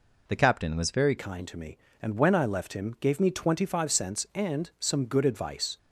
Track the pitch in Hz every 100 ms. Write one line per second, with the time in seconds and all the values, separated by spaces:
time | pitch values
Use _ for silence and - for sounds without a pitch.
0 | _ _ _ 101 135 - 82 80 85 -
1 | 143 127 101 90 90 85 78 - _ _
2 | 110 104 156 190 120 95 - 101 104 117
3 | 135 143 185 185 165 160 190 175 156 -
4 | 92 104 - - 202 143 175 _ - 147
5 | 120 131 139 113 78 - - - _